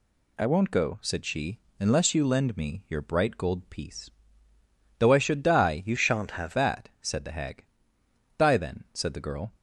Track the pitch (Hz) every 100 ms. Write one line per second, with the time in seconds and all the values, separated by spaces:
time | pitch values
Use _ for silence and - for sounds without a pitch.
0 | _ _ _ - 117 170 190 95 76 104
1 | - 85 - 78 76 113 _ _ 101 139
2 | 180 160 139 127 135 98 76 90 _ 78
3 | - 85 110 - 90 90 - - 71 -
4 | - _ _ _ _ _ _ _ _ _
5 | 117 139 - 147 165 160 90 78 98 113
6 | - 113 101 - 85 - 135 - - _
7 | - 76 73 78 69 - _ _ _ _
8 | _ _ _ - 156 120 76 - - -
9 | 82 73 73 71 104 _